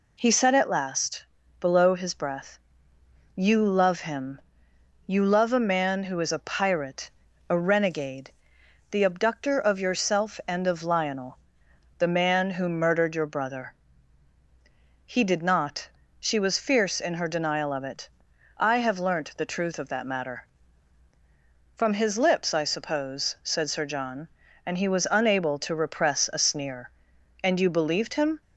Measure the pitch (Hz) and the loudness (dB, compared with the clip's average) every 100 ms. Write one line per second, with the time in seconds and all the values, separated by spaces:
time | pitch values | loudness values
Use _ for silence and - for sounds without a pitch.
0 | _ _ 240 220 254 269 - 170 135 135 | _ _ 2 4 6 4 4 0 -2 -4
1 | - - - _ _ _ 180 180 180 180 | -6 -8 -18 _ _ _ 4 6 6 4
2 | 180 - 147 135 - - _ _ _ _ | -4 -6 -6 -6 -12 -20 _ _ _ _
3 | _ _ _ - 190 220 214 190 185 175 | _ _ _ -2 2 4 4 4 4 2
4 | 160 143 131 139 _ _ _ _ _ _ | -6 -6 -8 -12 _ _ _ _ _ _
5 | - 190 196 208 226 254 220 185 185 190 | -2 0 4 4 4 2 2 2 2 -2
6 | 190 180 160 160 - - 196 175 135 - | -4 -4 -2 -4 -6 -2 0 0 -2 -10
7 | - _ _ _ _ 175 175 208 196 156 | -16 _ _ _ _ 0 2 2 2 -2
8 | 135 135 131 _ _ _ - _ _ 208 | -8 -10 -16 _ _ _ -20 _ _ 2
9 | 196 180 226 - 285 277 214 190 185 180 | 2 2 0 0 -2 0 2 0 -2 -2
10 | - 208 208 - - 180 185 170 165 170 | 0 0 0 -6 -6 -2 0 0 0 0
11 | 151 135 127 - _ _ _ - _ _ | 0 -6 -12 -18 _ _ _ -20 _ _
12 | 175 175 180 185 190 180 180 165 165 165 | 0 2 4 2 0 -2 -2 2 2 4
13 | 165 160 151 147 131 135 127 _ _ _ | 2 0 -4 -4 -6 -8 -14 _ _ _
14 | _ _ _ _ _ _ _ _ _ _ | _ _ _ _ _ _ _ _ _ _
15 | _ 254 202 175 170 180 143 - - _ | _ -2 0 0 2 0 0 -8 -16 _
16 | _ _ - 220 190 - - 262 190 - | _ _ -4 0 0 -2 0 2 2 -2
17 | 175 170 170 165 160 151 147 139 135 - | -6 -4 -4 -2 -2 -2 -2 -4 -8 -12
18 | - _ _ _ _ - 214 240 233 185 | -18 _ _ _ _ -2 0 2 0 0
19 | 185 170 143 - 156 - 170 160 135 131 | -2 -2 -4 -8 -6 -4 -4 -6 -8 -8
20 | 127 131 127 120 - _ _ _ _ _ | -6 -6 -6 -10 -16 _ _ _ _ _
21 | _ _ _ _ _ _ _ - 226 202 | _ _ _ _ _ _ _ -2 0 2
22 | 220 202 311 277 - 160 147 151 - 151 | 0 2 2 2 0 -2 -2 -6 -4 -4
23 | 135 139 - - - - 151 - 143 147 | -4 -6 -6 -6 -6 -4 -2 -4 -4 -6
24 | 131 131 160 _ - - - 180 196 185 | -6 -10 -14 _ -20 -14 -8 -4 0 0
25 | - 208 226 196 165 143 - 160 151 - | 2 2 4 2 0 -2 -4 -2 -2 0
26 | 156 139 - 151 - 151 139 123 123 _ | 0 0 -2 0 -2 -2 -6 -8 -16 _
27 | _ _ _ _ 190 180 185 165 156 170 | _ _ _ _ 0 2 2 2 2 0
28 | 226 - 302 311 _ | 0 0 0 -2 _